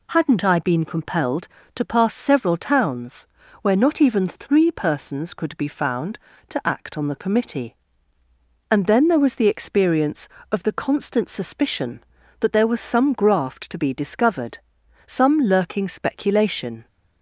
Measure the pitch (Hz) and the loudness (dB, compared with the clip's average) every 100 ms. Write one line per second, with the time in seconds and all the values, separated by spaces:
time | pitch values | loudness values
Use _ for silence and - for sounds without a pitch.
0 | - 330 311 220 196 170 180 165 160 165 | 0 0 4 2 4 2 2 0 0 -4
1 | - 170 131 147 - - _ - - 233 | -4 -2 0 -2 -6 -20 _ -6 -2 2
2 | 226 - - 277 180 170 - 277 185 123 | 0 0 0 2 2 -2 0 0 0 -4
3 | 120 - - _ - - 202 190 269 - | -10 -14 -20 _ -20 -4 0 2 2 4
4 | 285 208 185 - - 294 330 - 170 147 | 2 2 -2 -6 2 4 4 2 -2 -2
5 | - 139 160 - 156 - 147 - 143 123 | -4 -6 -6 -6 -8 -6 -8 -4 -4 -4
6 | 165 220 _ - _ - - 143 - - | -6 -10 _ -20 _ -6 -4 -6 -8 -6
7 | 147 143 185 214 - 147 117 _ _ _ | -6 -4 -2 -2 -2 -8 -8 _ _ _
8 | _ _ _ _ _ _ _ 214 185 220 | _ _ _ _ _ _ _ 0 4 4
9 | 320 320 277 - 214 - - 202 185 160 | 4 4 2 2 0 0 -2 0 2 2
10 | 151 - - - - 208 214 - - 277 | 0 -4 -16 -18 -6 -4 -2 -4 -2 -2
11 | - 247 - - 180 - 285 - 123 - | 0 -2 -2 -6 -8 -4 -4 -2 -6 -8
12 | _ _ _ _ 220 214 226 233 - 240 | _ _ _ _ 0 2 2 0 0 0
13 | 285 254 208 190 131 - - 165 143 131 | 2 2 2 2 -2 -8 -12 -4 -4 -2
14 | 143 - 233 165 117 - _ _ _ _ | -8 0 0 0 -10 -12 _ _ _ _
15 | - - 262 302 233 190 175 208 196 - | -10 0 2 4 2 2 0 -4 -6 -4
16 | - - 202 208 214 - 123 113 _ _ | -6 -4 0 0 0 -2 -8 -12 _ _
17 | _ _ | _ _